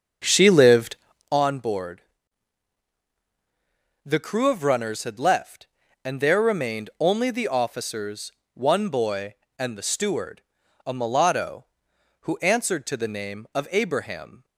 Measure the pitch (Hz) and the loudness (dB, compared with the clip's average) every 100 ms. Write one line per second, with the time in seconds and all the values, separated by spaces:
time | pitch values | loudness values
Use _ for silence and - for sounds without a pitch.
0 | _ _ - - 196 165 123 120 110 - | _ _ -2 6 8 10 10 8 4 -16
1 | _ _ _ 143 143 139 117 98 90 87 | _ _ _ 0 0 -2 -6 -6 -8 -14
2 | _ _ _ _ _ _ _ _ _ _ | _ _ _ _ _ _ _ _ _ _
3 | _ _ _ _ _ _ _ _ _ _ | _ _ _ _ _ _ _ _ _ _
4 | 139 151 - 214 269 220 143 123 113 107 | -4 -2 -2 0 0 0 0 0 -2 -8
5 | 123 107 156 156 - - - _ _ _ | -10 -2 0 0 -2 -20 -20 _ _ _
6 | 131 135 139 190 226 196 123 110 107 _ | -10 -2 2 2 2 -2 -4 -6 -10 _
7 | 165 208 254 240 233 127 117 123 - 113 | 0 0 -2 -4 -2 -2 -2 -6 -10 -8
8 | 104 104 - _ _ - 131 185 208 135 | -10 -10 -16 _ _ -4 0 0 0 -2
9 | 110 98 101 _ _ - 127 104 - - | -2 -4 -8 _ _ -10 -8 -6 -8 -4
10 | 208 143 90 - _ _ _ _ - 127 | -4 -4 -8 -14 _ _ _ _ -10 -6
11 | 117 131 175 131 85 101 _ _ _ _ | -2 2 2 0 -6 -10 _ _ _ _
12 | _ _ - 160 170 233 - 170 - 123 | _ _ -8 -4 0 0 -2 -6 -6 -6
13 | 113 104 101 104 113 135 143 190 220 131 | -6 -6 -8 -12 -8 -8 -4 -4 -2 -4
14 | - 85 64 127 _ | -6 -14 -14 -20 _